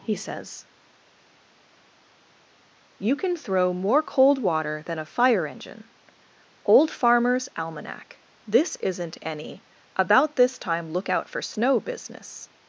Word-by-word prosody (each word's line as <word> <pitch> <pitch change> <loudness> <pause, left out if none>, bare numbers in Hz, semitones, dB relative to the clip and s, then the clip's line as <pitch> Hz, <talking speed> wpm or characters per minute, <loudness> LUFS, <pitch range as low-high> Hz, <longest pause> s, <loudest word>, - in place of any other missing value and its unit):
he 215 - -2
says. 200 - -10 2.3
"You 225 +8 0
can 355 +4 -2
throw 190 - 0
more 205 +12 +2
cold 275 -1 +4
water 155 -7 -1
than 165 0 -6
a 155 - -6
fire 230 -2 +2
engine. 220 - -14 0.8
Old 315 - +6
Farmer's 245 +1 +2
Almanac! 165 -2 -9 0.2
This 240 - +2
isn't 175 -3 -5
any 155 -1 -8 0.3
'About 215 +11 +4
this 250 0 +3
time 165 -2 -3
look 180 +4 -4
out - - -1
for - - -5
snow' 245 +3 +1
business. - - -11
210 Hz, 125 wpm, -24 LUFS, 170-255 Hz, 2.3 s, Old